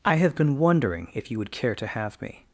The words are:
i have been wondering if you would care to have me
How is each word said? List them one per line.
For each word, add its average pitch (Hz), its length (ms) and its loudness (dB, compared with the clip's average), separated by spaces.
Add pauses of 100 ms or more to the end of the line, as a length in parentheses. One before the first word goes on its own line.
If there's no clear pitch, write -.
i 180 120 4
have 165 200 2
been 147 220 2
wondering 127 560 2
if - 160 -8
you 110 100 -4
would 104 140 -6
care 113 240 -2
to 110 120 -8
have 107 340 -8
me - 320 -14